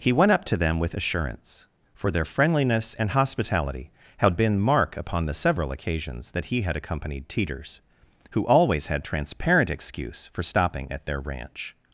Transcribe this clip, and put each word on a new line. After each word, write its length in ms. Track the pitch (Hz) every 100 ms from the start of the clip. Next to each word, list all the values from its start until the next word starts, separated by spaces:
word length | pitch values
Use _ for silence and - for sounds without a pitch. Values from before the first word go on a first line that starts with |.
He 100 | 131
went 200 | 123 202
up 140 | 208
to 120 | - 92
them 220 | 80 82
with 160 | 85
assurance, 720 | 98 - 87 69 57 - - - _ _
for 160 | - 101
their 140 | 82
friendliness 680 | 78 - 156 156 131 113 -
and 160 | - 107
hospitality 800 | 135 135 - 107 90 71 65 - _ - -
had 140 | 101
been 240 | 85 110 101
mark 380 | 107 143 87 -
upon 300 | - 85 80
the 80 |
several 400 | 73 170 143 71
occasions 580 | 67 - 80 71 60 -
that 140 | 90 -
he 160 | 123
had 160 | 95 76
accompanied 500 | - 80 76 69 67
Teeters, 540 | - 87 65 - - _ _ _ _ _
who 160 | 113 -
always 400 | 139 165 78 -
had 180 | 76
transparent 680 | - 76 71 - 160 175 82
excuse 600 | 76 - - 60 - -
for 100 | -
stopping 480 | 85 104 87 71 67
at 160 | 71 -
their 140 | 71
ranch. 560 | 69 65 60 - - _ _